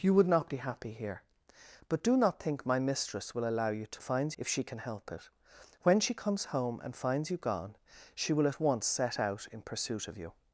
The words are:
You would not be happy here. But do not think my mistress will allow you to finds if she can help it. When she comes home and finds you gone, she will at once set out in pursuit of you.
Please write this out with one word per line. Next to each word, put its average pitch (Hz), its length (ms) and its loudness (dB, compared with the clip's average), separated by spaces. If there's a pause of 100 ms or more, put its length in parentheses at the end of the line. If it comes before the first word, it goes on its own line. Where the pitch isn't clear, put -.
You 190 140 6
would 190 120 8
not 165 220 4
be 143 80 -4
happy 123 340 -6
here. 107 300 -6 (680)
But 160 140 0
do 247 160 4
not 226 220 4
think 147 260 -2
my 127 140 2
mistress 131 560 -2
will 120 120 0
allow 113 220 0
you 107 180 -4
to - 160 -16
finds 135 360 -2
if - 100 -6
she 135 160 -2
can 117 140 -8
help 110 340 -8
it. 82 160 -10 (540)
When 190 180 6
she 226 140 0
comes 202 320 -4
home 123 360 -2
and 123 140 -8
finds 139 340 0
you 180 60 -2
gone, 104 400 -4 (400)
she - 160 -2
will 147 160 4
at 139 120 -2
once 139 260 2
set - 340 -2
out 101 320 -2
in 113 100 -12
pursuit - 460 -6
of 87 80 -12
you. 85 160 -10 (220)